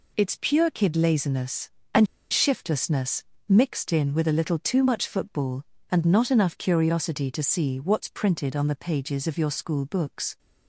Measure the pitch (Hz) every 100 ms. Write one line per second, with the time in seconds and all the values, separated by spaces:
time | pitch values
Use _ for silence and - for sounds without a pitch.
0 | _ - 202 - - 302 330 - 190 160
1 | 165 156 143 131 127 - - - _ -
2 | 220 _ _ - - 254 - 143 - 143
3 | 127 - - - - 202 269 - - 160
4 | 143 147 160 151 160 165 - 262 262 240
5 | - 196 - - 135 127 - - - 175
6 | 165 202 247 247 180 - - 170 160 170
7 | - 147 139 151 147 - 143 131 151 208
8 | - - 208 165 135 143 147 143 - 151
9 | 139 139 160 156 151 - - 147 139 190
10 | 147 - - - _ _